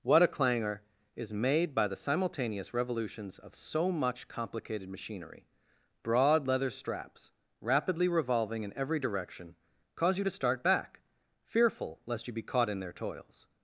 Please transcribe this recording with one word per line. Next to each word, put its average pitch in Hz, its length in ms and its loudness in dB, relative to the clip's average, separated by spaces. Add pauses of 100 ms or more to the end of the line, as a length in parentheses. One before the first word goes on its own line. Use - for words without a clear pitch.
What 147 200 8
a 165 40 8
clangor 117 540 2 (340)
is 110 160 -6
made 135 440 2
by 107 120 4
the 95 80 -2
simultaneous 139 760 -2
revolutions 117 640 -2
of - 180 -16
so 175 380 -2
much 135 380 -2
complicated 107 580 -6
machinery! 87 580 -10 (580)
Broad 135 440 4
leather 131 220 2
straps, - 640 -8 (280)
rapidly 156 480 0
revolving 117 560 0
in 101 140 -6
every 143 220 0
direction, 95 560 -4 (400)
cause 175 240 2
you 202 60 -2
to 190 80 0
start 127 340 0
back, - 380 0 (420)
fearful 151 600 0
lest 117 220 -4
you 117 60 -6
be 110 100 -4
caught 120 260 2
in 98 120 -2
their 90 120 -6
toils. - 540 -10 (160)